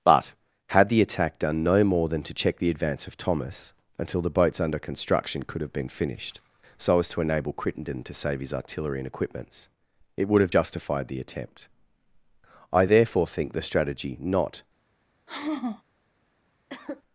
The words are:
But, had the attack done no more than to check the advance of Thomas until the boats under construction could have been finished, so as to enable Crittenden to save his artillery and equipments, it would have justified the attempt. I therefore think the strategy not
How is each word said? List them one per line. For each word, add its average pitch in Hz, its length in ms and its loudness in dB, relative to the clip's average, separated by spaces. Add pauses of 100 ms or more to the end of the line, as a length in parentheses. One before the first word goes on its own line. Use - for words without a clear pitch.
But, 76 300 6 (340)
had 101 220 6
the 110 120 4
attack 85 380 0
done 80 240 0
no 95 200 6
more 87 240 2
than 78 160 -2
to - 100 -10
check - 260 -2
the 87 120 0
advance 76 360 -4
of - 100 -12
Thomas - 580 -4 (240)
until 87 240 -2
the 85 80 -2
boats 82 300 2
under 78 180 0
construction - 640 -2
could - 180 -8
have 73 120 -6
been 67 160 -4
finished, - 520 -6 (380)
so 87 200 4
as 87 120 2
to - 100 -4
enable 78 320 0
Crittenden 71 520 -6
to 73 100 -10
save 71 260 -2
his 67 140 -6
artillery 69 440 -6
and 65 80 -6
equipments, - 640 -8 (480)
it 98 120 -2
would 104 120 6
have 95 120 4
justified 73 580 0
the 67 120 -8
attempt. - 480 -12 (1040)
I 92 140 6
therefore 104 440 6
think - 260 -4
the 76 100 -4
strategy 71 580 -2
not 90 440 -2 (2500)